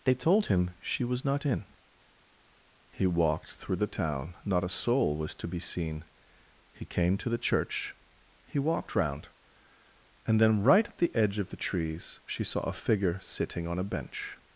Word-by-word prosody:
They 130 -1 +4
told 175 - +3
him 90 -2 +2
she 125 - -1
was 125 +2 -1
not 140 0 0
in. 130 -7 0 1.2
He 95 - 0
walked 85 -3 +1
through - - -4
the - - +1
town; 75 +2 -3
not 95 -3 +1
a 90 - -2
soul 105 - +2
was 75 0 -4
to - - -6
be 85 0 -4
seen. 80 -3 -3 0.7
He - - -10
came 90 +2 +1
to 120 - -4
the 115 - +1
church; - - 0 0.5
he 145 - -2
walked 160 +4 -1
round, 75 -1 0 1.0
and 110 -1 +4
then 110 -2 +5
right 205 - +7
at - - -21
the 170 - +1
edge 105 -2 +2
of 100 - -3
the - - -8
trees 80 -1 -3
she - - -3
saw - - +1
a - - -3
figure 95 -4 +1
sitting 85 -3 0
on 85 +1 -2
a - - 0
bench. 100 - -5
95 Hz, 180 wpm, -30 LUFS, 85-120 Hz, 1.2 s, right